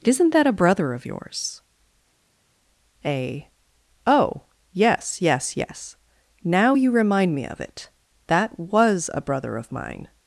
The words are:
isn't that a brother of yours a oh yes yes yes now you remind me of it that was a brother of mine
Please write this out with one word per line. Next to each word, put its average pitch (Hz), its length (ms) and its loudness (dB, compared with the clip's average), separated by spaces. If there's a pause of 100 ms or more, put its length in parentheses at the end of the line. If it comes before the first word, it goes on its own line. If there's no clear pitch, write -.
isn't 311 300 4
that 302 140 6
a 269 40 4
brother 180 420 2
of 123 120 -10
yours - 580 -12 (1400)
a 135 440 -6 (560)
oh 254 380 2 (280)
yes - 500 0
yes - 340 0
yes - 400 -10 (480)
now 202 320 4
you 262 160 2
remind 202 440 2
me 139 120 -4
of - 140 -12
it - 300 -12 (380)
that 180 300 0
was 196 540 0
a - 80 -4
brother 131 360 -4
of 113 140 -10
mine 62 380 -10 (180)